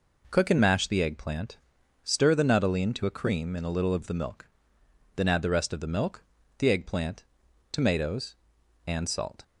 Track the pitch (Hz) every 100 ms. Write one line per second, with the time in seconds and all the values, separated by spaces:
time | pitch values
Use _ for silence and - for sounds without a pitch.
0 | _ _ - - 190 165 101 92 - 98
1 | 80 76 - 76 - - _ _ _ _
2 | - - 143 156 143 110 95 92 95 120
3 | 98 - - 87 82 90 85 87 92 90
4 | - 87 69 - - _ _ _ _ _
5 | _ - 95 87 87 87 - 82 78 87
6 | 170 - _ _ _ _ 135 98 - 92
7 | 80 98 _ _ _ _ _ - 123 82
8 | 76 113 - _ _ _ _ _ - 82
9 | 85 - 50 - - _